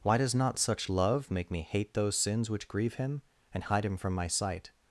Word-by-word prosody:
Why 105 +2 +5
does 130 -1 +2
not 130 0 +2
such 110 -3 +2
love 95 +9 +2
make 90 -1 -3
me 85 -2 -3
hate 105 +5 -3
those 105 -1 +1
sins 110 +2 +2
which 105 -2 -4
grieve 110 +3 -1
him, 140 +2 -3 0.3
and 95 -1 -5
hide 105 +1 +1
him 95 -3 -2
from 95 0 -3
my 90 -1 -2
sight 85 0 -1
105 Hz, 235 wpm, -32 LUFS, 95-115 Hz, 0.3 s, Why